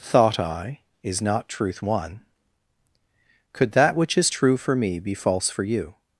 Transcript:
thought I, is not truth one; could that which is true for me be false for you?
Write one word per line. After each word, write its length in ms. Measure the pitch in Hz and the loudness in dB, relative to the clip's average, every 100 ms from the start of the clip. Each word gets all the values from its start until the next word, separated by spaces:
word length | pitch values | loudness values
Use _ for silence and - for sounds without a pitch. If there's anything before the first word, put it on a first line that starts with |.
thought 380 | - 131 110 104 | 4 4 4 2
I, 420 | 85 82 101 143 _ _ | -4 -6 -8 -12 _ _
is 180 | 107 90 | -6 -2
not 260 | 104 110 - | 0 -2 -4
truth 360 | - 101 - | -4 -4 -2
one; 440 | 101 110 80 98 _ _ _ _ _ _ _ _ _ _ _ _ _ | -4 -4 -4 -14 _ _ _ _ _ _ _ _ _ _ _ _ _
could 200 | - 123 | -2 2
that 220 | 127 151 | 4 4
which 220 | 160 165 - | 4 0 0
is 140 | 165 | 0
true 260 | - 131 127 | 2 2 2
for 200 | - 131 | 0 0
me 240 | 104 87 | 0 -4
be 140 | 98 | -6
false 360 | 98 104 92 - | -2 -2 0 -4
for 160 | - | -4
you? 320 | 101 113 80 - _ | -4 -4 -6 -14 _